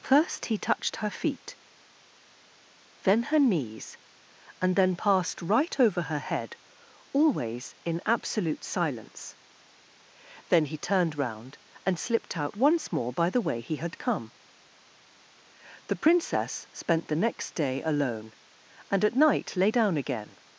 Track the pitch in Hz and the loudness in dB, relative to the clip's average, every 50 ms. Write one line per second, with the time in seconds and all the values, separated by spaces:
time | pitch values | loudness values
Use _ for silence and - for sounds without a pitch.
0 | - - 262 294 330 - - - - - 226 190 - 226 - - - - - - | 4 6 4 4 4 2 -6 -10 -4 -4 -4 -2 0 -2 -2 -2 -2 -8 -6 -4
1 | - 156 - - - 160 - - - - - - - - - - - - - - | -6 -6 -4 0 -2 -2 -2 -2 -12 -18 -18 -18 -20 -20 -20 -20 -20 -20 -20 -20
2 | - - - - - - - - - - - - _ - - _ - - _ - | -20 -20 -20 -20 -20 -20 -20 -20 -20 -20 -20 -20 _ -20 -20 _ -20 -20 _ -2
3 | - 190 202 233 233 - 302 302 285 247 196 156 127 107 110 110 - - - - | 2 2 2 2 2 2 2 4 4 4 4 2 0 -2 -8 -12 -14 -14 -16 -20
4 | _ - _ _ _ - - - - - - - 180 185 180 196 185 185 180 - | _ -20 _ _ _ -20 -20 -20 -20 -20 -6 -2 0 2 4 4 4 2 2 0
5 | - 202 196 185 175 - - - 175 165 202 247 320 - - - 254 214 175 175 | 2 2 2 2 2 -2 -6 -8 -2 2 2 2 2 0 2 2 2 2 2 -2
6 | 156 135 156 147 - - 165 127 117 - - - - - - - - - - - | -4 -2 -4 -4 -2 -2 -4 -4 -4 -6 -12 -18 -20 -20 -20 -20 -20 -20 -20 -20
7 | - - - 277 311 311 208 156 123 113 113 123 - - - - - 175 160 170 | -20 -4 0 2 2 4 2 0 -2 -4 -4 -6 -8 -12 -18 -8 -4 -4 -4 -2
8 | - - 233 - - - - 220 180 160 151 - - - - 196 170 156 131 113 | 0 0 0 0 -2 -4 -4 -2 -2 -2 -2 -4 -8 -6 -2 -2 0 0 -2 -6
9 | 110 113 - - - - - - - - - - - - - - - - - - | -10 -14 -18 -16 -16 -16 -18 -20 -20 -20 -20 -20 -20 -20 -20 -20 -20 -20 -20 -20
10 | - - - - - - - - - - - 165 151 135 156 - - - 208 185 | -20 -20 -20 -20 -20 -20 -20 -20 0 2 2 2 4 2 -4 -8 -2 0 2 2
11 | 175 165 147 147 135 120 110 110 117 131 - - _ - - - - - 185 - | 2 2 0 -2 -4 -4 -4 -8 -12 -16 -16 -18 _ -20 -20 -4 -2 -2 -2 -2
12 | - - 233 220 - _ - 170 147 - - 202 247 294 339 330 - - - 143 | -2 -2 -2 -2 -2 _ -4 -4 -4 -4 -2 2 2 2 2 2 -2 -2 -2 -2
13 | 117 120 131 - 165 180 175 254 190 165 123 117 117 - 160 127 147 170 - - | -2 -2 0 0 0 2 2 0 0 0 -2 -2 -2 -4 -4 -4 -4 -6 -6 -4
14 | - 262 214 147 113 113 - - - - - - - - _ _ _ _ _ _ | -2 -2 -2 -2 -4 -10 -14 -20 -20 -20 -20 -20 -20 -20 _ _ _ _ _ _
15 | - - - - - - _ - _ - - - - - - - - - 196 - | -20 -20 -20 -20 -20 -20 _ -20 _ -20 -20 -20 -20 -20 -20 -20 -4 -4 -4 2
16 | - 311 349 349 - - - 110 110 127 - - - - - - - - 170 165 | 4 4 4 4 2 0 -2 -2 -2 -2 -8 -12 -14 -16 -16 -8 0 2 2 2
17 | - - 156 160 202 233 - - - - - - 151 131 131 135 - 160 151 147 | 2 -2 0 0 0 0 -2 -4 -12 -8 -4 -2 -2 -2 -2 -2 -2 -2 0 0
18 | 143 127 117 110 110 110 - - - _ _ - - - - - - - 208 196 | 0 -2 -2 -6 -8 -12 -18 -20 -20 _ _ -20 -20 -20 -20 -20 -4 -2 0 2
19 | 208 214 - 254 302 302 196 143 - - - 185 185 214 - 247 226 202 175 147 | 2 2 4 4 4 4 4 2 -2 -4 0 2 2 2 4 2 2 2 0 0
20 | 127 - 131 110 107 - - - - - - | -2 -2 -4 -4 -4 -10 -16 -20 -20 -20 -20